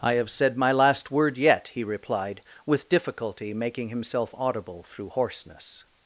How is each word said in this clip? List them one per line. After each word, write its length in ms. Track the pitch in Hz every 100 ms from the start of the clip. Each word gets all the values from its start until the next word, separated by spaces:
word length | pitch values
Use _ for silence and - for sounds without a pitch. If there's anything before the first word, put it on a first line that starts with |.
'I 100 | 120
have 140 | 120 113
said 280 | - 139 120
my 140 | 131
last 400 | 131 135 131 -
word 260 | 139 151 127
yet,' 320 | 147 90 -
he 140 | 120
replied, 580 | 107 104 - 104 98 98 - -
with 240 | - 143 -
difficulty 640 | 175 147 - 113 - 104
making 360 | 107 117 117 117
himself 440 | 120 113 127 110
audible 460 | - 131 113 92 87
through 260 | - - 98
hoarseness. 760 | - 120 - - 82 - - - _